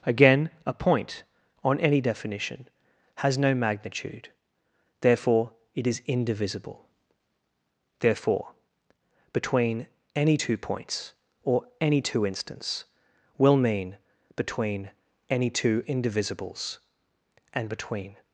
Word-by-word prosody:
Again, 135 +5 +8 0.2
a - - -1
point, - - +1 0.4
on 135 +2 +3
any 145 -4 +5
definition, 105 -4 -4 0.5
has 135 -1 +2
no 135 -1 +4
magnitude; 110 -5 -3 0.7
therefore 120 -2 +4 0.2
it 130 - -3
is 120 -2 0
indivisible; 115 -7 -3 1.1
therefore" - - +1 0.8
between 120 -2 0 0.3
any 150 +1 +4
two 115 -7 0
points," - - -6 0.3
or 125 0 +2 0.2
any 150 -3 +3
two 110 -5 0
instants, 95 -1 -5 0.5
will 140 +1 +8
mean 100 -7 0 0.4
between 100 -3 -3 0.4
any 125 -2 +2
two 115 -1 +1
indivisibles. 120 -7 -3 0.8
And 110 -3 -3
between 100 -3 -7
120 Hz, 100 wpm, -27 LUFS, 110-135 Hz, 1.1 s, Again